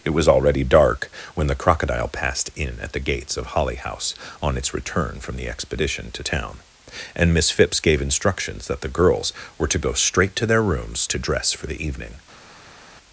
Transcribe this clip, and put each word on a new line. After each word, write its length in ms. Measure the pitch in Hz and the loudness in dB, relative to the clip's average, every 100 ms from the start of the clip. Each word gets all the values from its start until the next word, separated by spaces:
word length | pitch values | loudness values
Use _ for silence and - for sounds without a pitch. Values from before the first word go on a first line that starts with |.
It 80 | 78 | 0
was 160 | 76 78 | 4 6
already 360 | 67 71 69 | 6 6 2
dark 480 | 65 78 67 58 - - - | 6 8 8 2 -8 -12 -10
when 120 | - 76 | -2 0
the 80 | |
crocodile 520 | 67 - 85 69 60 58 | 2 2 2 0 -2 -4
passed 420 | - 67 - - | -4 -4 -4 -6
in 240 | - 69 58 | -4 -6 -6
at 140 | - | -8
the 60 | - | -4
gates 380 | 67 69 - - | -4 -4 -4 -6
of 100 | 58 | -2
Holly 280 | - 69 | 0 0
House 400 | 60 - - - - - - | -4 -8 -6 -6 -8 -14 -4
on 160 | 73 65 | -2 0
its 160 | - | -2
return 460 | - - 92 65 - | -4 -2 -2 -2 -6
from 160 | - | -8
the 120 | 60 60 | -6 -6
expedition 640 | 57 - - - - - | -8 -8 -2 -2 -2 -8
to 120 | - | -8
town, 400 | - 71 55 - - - - - - | -4 -4 -6 -12 -20 -20 -18 -16 -12
and 180 | - 85 | 2 4
Miss 180 | 82 - | 4 2
Phipps 280 | - 92 - | 4 4 4
gave 220 | 87 73 | 2 2
instructions 680 | 69 - 101 92 - 50 - | 0 0 0 -2 -8 -8 -8
that 140 | 67 | -6
the 80 | 67 | -4
girls 440 | 69 87 64 - - - - | 4 4 4 -2 -8 -18 -4
were 100 | 80 | 0
to 120 | 90 | 0
go 140 | 71 | 0
straight 420 | 64 - - 92 - | 0 0 2 0 0
to 100 | 110 | 2
their 160 | 113 | 2
rooms 440 | 107 69 55 55 - | 2 0 -4 -6 -4
to 100 | - | -4
dress 340 | 65 71 - | -2 -2 -2
for 140 | - - | -4 -6
the 160 | 76 | -6
evening. 360 | 78 62 55 64 - - - - - - - - - | -6 -6 -10 -16 -20 -20 -20 -20 -20 -20 -20 -20 -20